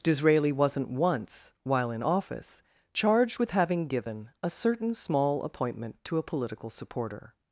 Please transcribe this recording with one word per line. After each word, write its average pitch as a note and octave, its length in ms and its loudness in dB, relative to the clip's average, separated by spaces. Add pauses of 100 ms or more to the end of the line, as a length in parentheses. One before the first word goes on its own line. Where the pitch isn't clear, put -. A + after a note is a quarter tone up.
Disraeli D3+ 480 4
wasn't C#3 380 0
once, C3 640 -2 (100)
while B2+ 280 0
in A2+ 100 -4
office, - 600 -2 (320)
charged A3+ 460 4
with F#3+ 120 0
having F3 380 2
given A2+ 420 -4 (120)
a E3+ 80 -2
certain A3+ 440 -2
small C#3+ 500 0
appointment A#2+ 600 -6
to D#3+ 140 -2
a D#3+ 40 0
political A#2 480 -6
supporter. - 640 -8 (180)